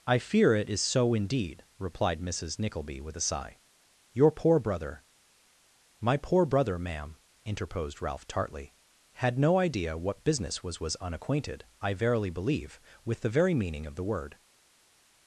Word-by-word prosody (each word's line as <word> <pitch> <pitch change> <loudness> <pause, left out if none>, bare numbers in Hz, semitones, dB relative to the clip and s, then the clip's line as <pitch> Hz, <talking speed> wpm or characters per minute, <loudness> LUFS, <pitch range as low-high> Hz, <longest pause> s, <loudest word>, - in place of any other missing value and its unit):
'I 125 0 +6
fear 210 - +5
it 105 -1 -1
is 105 -5 0
so 120 +2 +4
indeed,' 105 - -1
replied 85 -1 -2
Missus 85 -2 -4
Nickleby 80 -10 -5
with 80 +2 -12
a - - -9
sigh. - - -2 0.5
'Your 150 +6 +8
poor 160 +1 +5
brother' 90 - -5 1.0
'My 120 +5 +3
poor 180 +5 +4
brother, 135 - +2
ma'am,' 80 -3 -8 0.3
interposed 100 -8 -6
Ralph - - -5
tartly, 70 +1 -5 0.4
'had 125 0 0
no 160 +7 +6
idea 100 - 0
what 95 +4 -4
business 155 0 0
was 90 -1 -7
was 80 -3 -2
unacquainted, 110 - -4 0.2
I 100 -1 -1
verily 115 -1 +1
believe, 90 +1 -3 0.2
with 115 -1 -4
the 120 - 0
very 170 - +4
meaning 85 - -2
of 70 -2 -13
the 90 - -5
word. 105 -3 -5
105 Hz, 155 wpm, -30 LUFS, 85-130 Hz, 1.0 s, Your